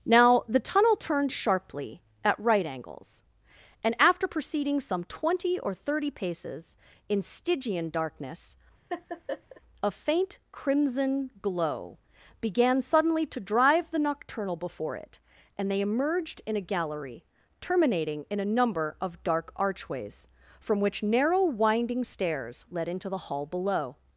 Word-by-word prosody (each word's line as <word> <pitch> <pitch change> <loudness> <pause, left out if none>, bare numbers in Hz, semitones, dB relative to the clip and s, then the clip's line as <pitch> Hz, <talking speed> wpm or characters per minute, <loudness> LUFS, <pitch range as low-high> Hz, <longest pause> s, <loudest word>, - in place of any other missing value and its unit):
Now 240 +1 +8
the 250 +4 +4
tunnel 425 - +5
turned 285 -7 0
sharply 185 - -2 0.2
at - - +3
right 215 -4 +4
angles 130 -5 -10 0.6
and 225 +1 +2
after 360 +6 +7
proceeding 290 -3 -1
some 185 -9 -1
twenty 355 - -1
or 200 - -3
thirty 290 +8 -2
paces 170 - -7 0.3
in 205 -1 +1
Stygian 220 - -1
darkness, 160 -1 -5 1.3
a 205 - +2
faint 350 - -1
crimson 275 -1 0
glow 175 -6 -3 0.4
began 245 +4 +3
suddenly 320 +4 +3
to 260 - -8
drive 270 - +4
the 325 - -1
nocturnal 250 - -3
before 165 -2 -6
it, - - -16 0.4
and 200 0 -2
they 195 - +1
emerged 285 - -1
in 220 0 -2
a - - -1
gallery, 150 - -4 0.4
terminating 170 - +1
in 205 -1 -2
a - - -2
number 210 -8 +1
of 180 -2 -6
dark 165 -2 -1
archways, 195 -1 -4 0.3
from 210 -2 0
which 200 -1 +1
narrow 285 - +4
winding 235 - +2
stairs 155 - -3
led 165 -2 -3
into 185 +2 -5
the 190 -1 -6
hall 140 +1 -4
below. 180 -5 -2
215 Hz, 135 wpm, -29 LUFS, 175-285 Hz, 1.3 s, Now